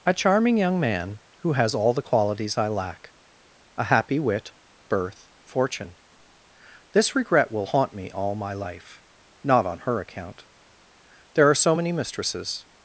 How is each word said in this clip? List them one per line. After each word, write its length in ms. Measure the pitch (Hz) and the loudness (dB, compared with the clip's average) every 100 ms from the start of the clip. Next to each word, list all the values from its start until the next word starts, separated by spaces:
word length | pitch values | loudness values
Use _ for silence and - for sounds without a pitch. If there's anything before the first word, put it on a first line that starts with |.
A 120 | - | 0
charming 420 | 185 196 202 233 226 | 2 2 4 4 2
young 220 | 185 185 | 2 2
man 400 | 131 92 90 104 _ _ | 0 0 -4 -10 _ _
who 140 | 170 | -2
has 220 | 131 113 | 0 0
all 180 | 113 113 | 2 2
the 80 | 127 | 0
qualities 560 | - 117 104 104 107 - | 0 2 2 -2 -4 -2
I 100 | 107 | -2
lack. 460 | 104 92 80 - _ _ _ _ _ _ - | -2 -6 -10 -20 _ _ _ _ _ _ -6
A 60 | |
happy 360 | 117 123 - 139 | 2 2 2 -2
wit, 320 | 135 104 - _ _ _ _ | 0 -2 -6 _ _ _ _
birth, 400 | 101 92 - - _ | -2 -2 -10 -20 _
fortune" 500 | - 131 131 - 92 90 _ _ - _ _ _ - - _ | -8 -2 -2 -4 -12 -16 _ _ -20 _ _ _ -20 -20 _
This 240 | 208 220 | 0 0
regret 360 | 269 240 160 - | -4 2 2 2
will 160 | 110 | -2
haunt 320 | 98 139 131 104 | 0 0 0 -4
me 160 | 92 | -10
all 240 | 95 101 104 | -6 -6 -4
my 180 | 101 | -6
life, 480 | 101 95 87 - - _ _ _ _ | -8 -10 -12 -20 -20 _ _ _ _
not 240 | 143 127 90 | 2 2 2
on 140 | 87 | -4
her 200 | - 117 | -4 -4
account,' 460 | 92 - 87 - - _ _ _ _ _ _ - _ | -6 -12 -12 -16 -20 _ _ _ _ _ _ -20 _
there 160 | - 143 | 4 4
are 60 | 147 | 6
so 180 | 170 | 2
many 220 | 165 170 | 0 0
mistresses 720 | 170 - - 98 90 90 - - _ | -4 -6 -6 -8 -8 -10 -12 -16 _